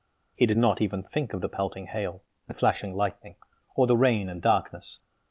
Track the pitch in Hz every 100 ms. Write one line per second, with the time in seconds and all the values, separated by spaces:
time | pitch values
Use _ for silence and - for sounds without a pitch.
0 | _ _ _ _ 113 110 117 95 104 98
1 | - 156 127 95 95 - 98 - 98 110
2 | 95 90 _ _ - - 117 - 101 95
3 | 101 - 104 - _ _ _ - 123 117
4 | 131 110 92 90 117 101 - 90 - -
5 | _ _ _